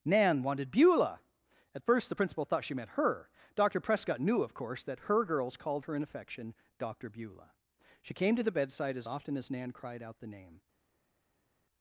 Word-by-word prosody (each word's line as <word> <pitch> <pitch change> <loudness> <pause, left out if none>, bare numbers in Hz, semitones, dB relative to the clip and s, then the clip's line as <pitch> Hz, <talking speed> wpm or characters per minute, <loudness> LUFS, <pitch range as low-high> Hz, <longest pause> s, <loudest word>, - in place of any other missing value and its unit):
Nan 180 -3 +5
wanted 140 0 -3
Beulah! 335 - +6 0.6
At - - -11
first 240 0 +4
the - - -4
principal 180 -7 -1
thought - - -1
she 145 - -5
meant 120 -5 -7
her. - - 0 0.3
Doctor 205 -3 +3
Prescott 220 -2 0
knew, 225 +4 +3
of - - -9
course, - - -7
that - - -8
her 220 +3 +3
girls 130 - -2
called 145 +1 -4
her 155 +1 -5
in 145 - -1
affection 120 -5 -10 0.2
"Doctor 115 +2 -7
Beulah." 105 -4 -15 0.5
She - - -11
came 205 +5 +3
to 245 - +1
the 220 -1 0
bedside 140 0 -2
as 120 -2 -8
often 145 +3 -5
as 130 +1 -8
Nan 125 -1 -6
cried 120 -1 -11
out 115 0 -14
the 115 - -14
name. 95 -5 -18
140 Hz, 195 wpm, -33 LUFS, 120-195 Hz, 0.6 s, Beulah